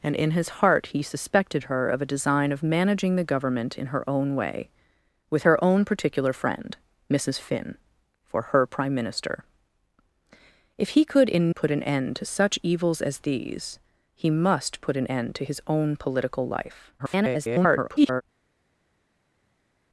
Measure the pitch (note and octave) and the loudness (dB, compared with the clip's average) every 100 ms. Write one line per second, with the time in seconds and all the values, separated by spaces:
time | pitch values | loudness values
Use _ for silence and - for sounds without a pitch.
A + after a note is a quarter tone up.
0 | D3+ - D#3 E3+ E3 - G3 D#3 - - | -2 0 0 0 -2 2 4 4 2 -6
1 | C#3+ C#3+ - G3 F#3+ D3+ - C3 B2+ B2+ | -4 -8 0 0 2 -4 -2 -2 0 0
2 | C#3 C#3 D3 C#3+ C#3+ C#3+ D#3+ D#3+ F#3+ G3+ | -2 -2 2 2 2 0 0 2 2 0
3 | F#3 F#3 E3 C3+ C3+ B2 A#2+ - C3 C#3 | 0 0 0 -2 0 -2 -4 -6 -6 -4
4 | - C#3 C#3 C#3 E2+ - - _ _ _ | -2 -2 -2 -2 -4 -6 -12 _ _ _
5 | _ _ _ D#3 E3+ D#3 F3+ F#3+ G3+ G#3 | _ _ _ 2 4 6 4 4 2 0
6 | D3 - C3 B2+ B2+ - - - _ _ | 0 0 -2 0 -4 -4 -8 -16 _ _
7 | _ C#3 - C3+ - B2 - - _ _ | _ -2 0 -6 -4 -6 -6 -16 _ _
8 | _ _ _ - - C#3+ B2+ - C#3 C3+ | _ _ _ -6 2 2 2 -2 -2 -2
9 | A2+ - - - _ _ _ _ _ _ | -4 -6 -8 -8 _ _ _ _ _ _
10 | _ _ _ - _ _ _ - G3+ D4 | _ _ _ -20 _ _ _ -6 2 2
11 | D#4 C#4 C4 E3+ E3+ F3 D3+ D3 - C#3+ | 4 4 4 4 2 0 0 0 -2 -2
12 | C3 - - - G3+ - E3+ F3 E3+ D#3+ | -2 -6 -6 0 0 0 0 2 0 0
13 | - - D3+ C3+ - - - - _ _ | -4 -2 -4 -4 -4 -10 -12 -16 _ _
14 | _ _ E3 D#3 F3+ D#3 - - - C3+ | _ _ 0 2 2 2 -2 -6 -4 -2
15 | B2+ C3 A#2+ - C#3 C#3+ - D#3 D3+ D3 | -2 -2 -4 -6 -8 -6 -2 0 0 -2
16 | C#3+ C3 B2 - B2 F#2 - - - _ | -2 -2 -2 -4 -4 -4 -8 -16 -20 _
17 | C3+ F#3+ D#3+ C3 B2+ B2 F3+ C#3+ - - | -4 0 0 0 0 2 4 4 0 4
18 | C#4+ B2+ _ _ _ _ _ _ _ _ | 4 2 _ _ _ _ _ _ _ _
19 | _ _ _ _ _ _ _ _ _ | _ _ _ _ _ _ _ _ _